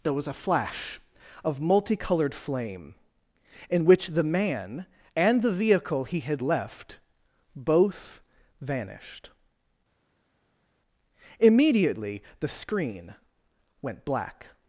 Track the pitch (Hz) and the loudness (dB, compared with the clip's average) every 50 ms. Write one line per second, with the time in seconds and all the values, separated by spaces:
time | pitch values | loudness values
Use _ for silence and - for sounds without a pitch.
0 | _ 160 139 143 143 147 135 - - 196 175 139 110 - - - - - - - | _ -2 -4 -2 -6 -6 -10 -8 -2 0 0 0 0 -4 -8 -10 -12 -12 -14 -16
1 | _ _ _ _ - - - - - 160 147 131 151 165 190 202 202 - 220 202 | _ _ _ _ -20 -20 -20 -6 -4 -4 -4 -2 2 2 2 2 4 0 -4 -4
2 | - - 185 160 151 139 127 - - - 135 127 120 107 95 90 80 71 - _ | -2 -2 0 0 0 -2 -4 -8 -8 -6 -6 -6 -6 -8 -10 -12 -14 -18 -20 _
3 | _ _ _ _ _ _ _ _ _ _ - - - _ 175 175 160 170 185 180 | _ _ _ _ _ _ _ _ _ _ -20 -20 -6 _ 0 2 8 6 6 6
4 | - - 156 165 156 156 160 185 208 196 139 107 92 92 113 160 185 _ _ _ | 6 -4 -2 -2 0 0 0 -2 -2 -2 -4 -6 -8 -10 -12 -14 -14 _ _ _
5 | _ _ _ 160 175 214 247 247 208 240 185 180 220 220 202 175 - - 156 135 | _ _ _ 2 2 4 4 4 2 0 0 2 4 4 4 4 4 -2 -4 -4
6 | 131 - - 165 110 139 151 135 127 139 165 131 101 104 - - - - - - | -2 -4 -6 -6 -4 -4 -4 -2 0 -2 -2 -2 -4 -8 -12 -18 -20 -20 -20 -20
7 | _ _ _ _ _ _ _ _ _ _ _ 139 120 143 156 170 190 202 - - | _ _ _ _ _ _ _ _ _ _ _ -6 0 2 4 4 4 4 0 -8
8 | - - - - _ _ _ _ _ _ _ _ 139 131 139 131 104 98 101 - | -18 -20 -20 -20 _ _ _ _ _ _ _ _ -8 -6 -6 -6 -6 -8 -12 -16
9 | - - - - - - _ _ _ _ _ _ _ _ _ _ _ _ _ _ | -18 -18 -18 -18 -20 -20 _ _ _ _ _ _ _ _ _ _ _ _ _ _
10 | _ _ _ _ _ _ _ _ _ _ _ _ _ _ _ _ _ _ _ _ | _ _ _ _ _ _ _ _ _ _ _ _ _ _ _ _ _ _ _ _
11 | _ _ _ _ - - - _ 220 226 220 240 302 311 247 214 180 143 95 107 | _ _ _ _ -20 -20 0 _ 6 8 8 8 6 6 4 4 2 2 0 -2
12 | 107 104 104 101 - - - _ - 143 - - - - 214 202 165 120 101 87 | -6 -8 -8 -10 -12 -18 -10 _ -6 -6 -6 -8 -6 -4 -4 -2 -2 -4 -6 -10
13 | 85 82 - _ _ _ _ _ _ _ _ _ _ _ _ _ - 170 - - | -14 -18 -20 _ _ _ _ _ _ _ _ _ _ _ _ _ -10 -10 -10 -8
14 | _ - 135 120 - - - _ - - _ _ _ | _ -4 -4 -4 -4 -8 -12 _ -20 -20 _ _ _